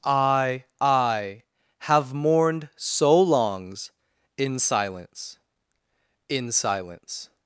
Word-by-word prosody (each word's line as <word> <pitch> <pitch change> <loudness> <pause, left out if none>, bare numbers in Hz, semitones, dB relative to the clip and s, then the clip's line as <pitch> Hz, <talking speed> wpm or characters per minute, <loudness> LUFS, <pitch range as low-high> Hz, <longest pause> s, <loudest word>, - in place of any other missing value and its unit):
I 135 -2 +1
I 115 -6 0 0.4
have 150 -3 +1
mourned 160 +1 0
so 155 +3 +3
longs 100 - -1 0.5
in 135 -1 -3
silence 95 -7 -2 0.9
in 125 -4 -4
silence. 95 -6 -3
130 Hz, 80 wpm, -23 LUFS, 100-145 Hz, 0.9 s, so